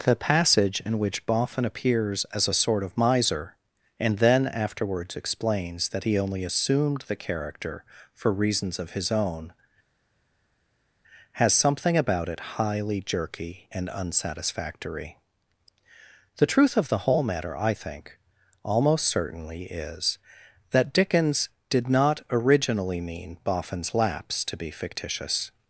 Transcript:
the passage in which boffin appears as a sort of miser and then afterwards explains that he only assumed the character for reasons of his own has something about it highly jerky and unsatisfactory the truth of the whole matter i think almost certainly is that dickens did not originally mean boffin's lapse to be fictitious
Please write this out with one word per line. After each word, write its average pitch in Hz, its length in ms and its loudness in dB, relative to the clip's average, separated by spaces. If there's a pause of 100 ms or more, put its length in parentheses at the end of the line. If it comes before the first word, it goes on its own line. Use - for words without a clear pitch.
the 123 120 6
passage 110 640 2
in 110 160 -2
which 104 300 -2
boffin 120 360 0
appears 113 720 0
as 104 140 0
a 95 80 0
sort 107 280 2
of 92 140 -4
miser 117 580 2 (440)
and 107 180 2
then 123 300 6
afterwards 98 680 -4
explains 90 720 -2
that 98 160 -6
he 107 120 4
only 98 260 0
assumed 139 580 0
the - 140 -4
character 78 680 -6 (280)
for - 220 0
reasons 101 460 0
of 85 120 -8
his 95 200 -4
own 87 420 -2 (1800)
has 113 220 4
something 156 420 2
about 90 320 0
it - 320 -10
highly 104 400 -2
jerky 87 680 -6
and 90 180 -4
unsatisfactory 80 1300 -6 (1200)
the 151 100 4
truth 277 300 4
of 175 120 0
the 104 160 -2
whole 143 180 4
matter 85 340 -4
i 107 160 2
think 76 480 -8 (460)
almost 139 420 2
certainly 82 600 -4
is 80 520 -6 (540)
that 131 220 2
dickens 165 580 2 (180)
did 123 180 2
not 135 440 2
originally 117 680 2
mean 85 440 -8
boffin's 90 480 -4
lapse 107 520 -2
to - 120 -8
be 82 140 -6
fictitious - 800 -6 (180)